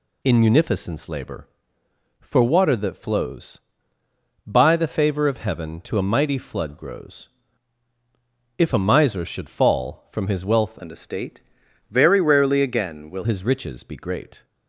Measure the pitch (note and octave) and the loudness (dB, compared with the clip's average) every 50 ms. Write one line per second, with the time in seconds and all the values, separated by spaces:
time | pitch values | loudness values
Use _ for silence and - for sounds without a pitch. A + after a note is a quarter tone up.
0 | _ _ _ _ _ C3+ B2 A#2 A2+ A2 A2+ C#3+ E3 - G2 F2+ - - - D2+ | _ _ _ _ _ 2 4 6 6 6 6 4 4 2 -4 -4 -4 -8 -8 -8
1 | - - D#2 C#2+ C2 D2+ C#2 - - _ _ _ _ _ _ _ _ _ _ _ | -8 -8 -8 -8 -8 -10 -12 -14 -14 _ _ _ _ _ _ _ _ _ _ _
2 | _ _ _ _ - _ - C3+ A#2+ A#2+ D3 F3+ F#3+ E3 C3 G#2+ G2+ F#2+ E2+ _ | _ _ _ _ -20 _ 2 2 4 4 4 2 4 2 2 0 -2 -4 -6 _
3 | - G#2+ A2 G2 D#2 B1+ C2+ A#1+ - - - - _ _ _ _ _ _ _ _ | -4 -2 0 0 0 -2 -6 -12 -16 -18 -20 -20 _ _ _ _ _ _ _ _
4 | _ _ _ _ _ _ _ _ _ A2 G2+ B2 C3+ D#3 E3 E3 E3 D3 - - | _ _ _ _ _ _ _ _ _ 0 2 4 4 6 4 2 0 -2 0 0
5 | D3+ D3+ C#3 D3 D3+ C#3+ C3 - - G#2+ E2 D#2+ D#2+ D#2 D#2+ E2 - - A#2 G#2 | 0 2 2 0 -2 -2 -2 -2 -4 -4 -2 -2 -6 -8 -8 -10 -8 -2 -2 0
6 | F#2+ G2 A2 B2+ D3+ C#3+ C#3 B2+ - - - G2+ E2 D2 D2 - D#2 C#2 A#1+ G1+ | 0 2 2 0 0 0 -2 -6 -6 -6 -4 -4 -4 -4 -6 -12 -12 -12 -12 -12
7 | G1+ - - - - _ _ _ _ _ _ _ _ _ _ _ _ _ _ _ | -14 -16 -18 -20 -20 _ _ _ _ _ _ _ _ _ _ _ _ _ _ _
8 | _ _ _ _ _ _ _ _ _ _ _ - E3 - - G#2+ F#2+ G2 A#2 D3 | _ _ _ _ _ _ _ _ _ _ _ -2 0 0 2 0 2 4 4 4
9 | D#3 B2 - F#2 E2 - - - D#2+ - - - C3+ A#2+ E2+ C2+ B1+ C2 - _ | 4 2 0 -4 -8 -6 -8 -10 -10 -12 -2 2 2 2 2 2 -4 -8 -12 _
10 | _ _ - A2 G2 G2 G2+ F2+ F2+ G2 A2 A2+ A2 G#2 - - F2+ E2 D#2+ - | _ _ -6 -4 -2 -2 -2 -2 0 2 2 2 2 0 -6 -16 -14 -14 -14 -16
11 | - _ - G2 A2+ D#3 _ - _ _ _ _ _ _ _ _ _ _ G#2 B2 | -12 _ -8 -8 -8 -8 _ -20 _ _ _ _ _ _ _ _ _ _ 2 2
12 | C#3 E3+ G3 G3+ F3 D3+ D3 C#3+ C#3 C3+ C#3 C#3+ C#3 B2+ A#2 A#2 G2 F2 D#2 D2+ | 4 4 4 2 2 2 2 2 2 2 2 0 0 0 -2 -4 -4 -4 -8 -12
13 | D2+ D#2 F2 F#2+ F2+ A#2 G#2+ F#2 F#2 A2+ C3+ - - D#2 B1+ A#1+ - - D#2 C2+ | -14 -10 -10 -4 -2 -2 -2 -2 -2 -2 -2 -2 -4 -10 -10 -10 -12 -14 -14 -10
14 | - F2+ F#2 E2 - - - - _ _ _ _ _ | -6 -6 -6 -6 -8 -12 -20 -20 _ _ _ _ _